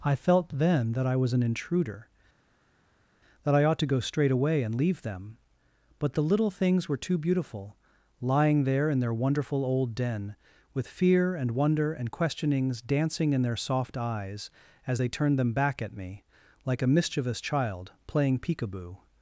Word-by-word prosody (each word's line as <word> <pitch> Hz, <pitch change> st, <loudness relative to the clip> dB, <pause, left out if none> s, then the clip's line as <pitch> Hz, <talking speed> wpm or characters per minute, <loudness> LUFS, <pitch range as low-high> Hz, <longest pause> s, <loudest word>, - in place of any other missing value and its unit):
I 145 Hz, -1 st, +2 dB
felt 180 Hz, +6 st, +3 dB
then 145 Hz, -6 st, +2 dB
that 130 Hz, +2 st, -1 dB
I 130 Hz, 0 st, +1 dB
was 130 Hz, -1 st, +1 dB
an 125 Hz, -1 st, +3 dB
intruder; 115 Hz, -, -2 dB, 1.4 s
that 145 Hz, -, +3 dB
I 145 Hz, 0 st, +6 dB
ought 160 Hz, +1 st, +3 dB
to 155 Hz, -, +1 dB
go 135 Hz, -2 st, +1 dB
straight 140 Hz, +4 st, +1 dB
away 140 Hz, +3 st, +2 dB
and 110 Hz, -1 st, -3 dB
leave 155 Hz, +7 st, +1 dB
them; 105 Hz, +2 st, -10 dB, 0.6 s
but 145 Hz, -3 st, -1 dB
the 155 Hz, -, +1 dB
little 205 Hz, +7 st, +2 dB
things 185 Hz, -2 st, +1 dB
were 145 Hz, -5 st, -2 dB
too 180 Hz, +8 st, -1 dB
beautiful, 150 Hz, -, -3 dB, 0.4 s
lying 145 Hz, +3 st, +3 dB
there 135 Hz, +3 st, +2 dB
in 140 Hz, -, +1 dB
their 120 Hz, -2 st, 0 dB
wonderful 135 Hz, +3 st, 0 dB
old 130 Hz, -2 st, -1 dB
den, 105 Hz, -4 st, -4 dB, 0.4 s
with 130 Hz, -3 st, -3 dB
fear 180 Hz, 0 st, +3 dB
and 125 Hz, -8 st, -2 dB
wonder 150 Hz, +4 st, +1 dB
and 120 Hz, -6 st, -6 dB
questionings 135 Hz, -6 st, -1 dB
dancing 155 Hz, +4 st, 0 dB
in 135 Hz, -, +2 dB
their 120 Hz, -2 st, 0 dB
soft 130 Hz, +3 st, -2 dB
eyes 105 Hz, -4 st, -6 dB, 0.4 s
as 125 Hz, -1 st, -1 dB
they 125 Hz, -1 st, 0 dB
turned 145 Hz, +2 st, +1 dB
them 120 Hz, -3 st, +1 dB
back 140 Hz, +2 st, 0 dB
at 110 Hz, -3 st, -7 dB
me 100 Hz, 0 st, -12 dB, 0.4 s
like 130 Hz, -1 st, -2 dB
a 130 Hz, -, +2 dB
mischievous 140 Hz, -5 st, +1 dB
child 105 Hz, -10 st, -3 dB
playing 140 Hz, -4 st, +1 dB
peekaboo. 95 Hz, -, -6 dB
135 Hz, 175 wpm, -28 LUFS, 120-150 Hz, 1.4 s, I